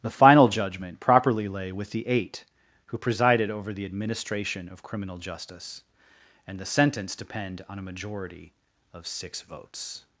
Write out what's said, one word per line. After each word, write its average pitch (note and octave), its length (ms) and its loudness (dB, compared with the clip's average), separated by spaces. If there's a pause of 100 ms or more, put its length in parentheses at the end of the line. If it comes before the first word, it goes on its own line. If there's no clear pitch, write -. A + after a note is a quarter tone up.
The A2+ 60 -4
final C3+ 380 10
judgment F#2+ 520 -4
properly B2 480 4
lay F#2+ 240 -6
with G2+ 200 -8
the A2+ 160 -6
Eight, A#2 380 -2 (420)
who A#2 100 -10
presided A2+ 540 2
over G#2 200 -8
the G2 140 -8
administration G2+ 840 -6
of F#2 100 -18
criminal G2 360 -10
justice; F2 680 -14 (640)
and G2 100 -12
the F#2 80 -12
sentence B2+ 500 0
depend F#2+ 540 -10
on G2 80 -12
a G2 60 -12
majority F#2 680 -12 (400)
of E2+ 120 -16
six - 360 -12
votes. - 600 -16 (160)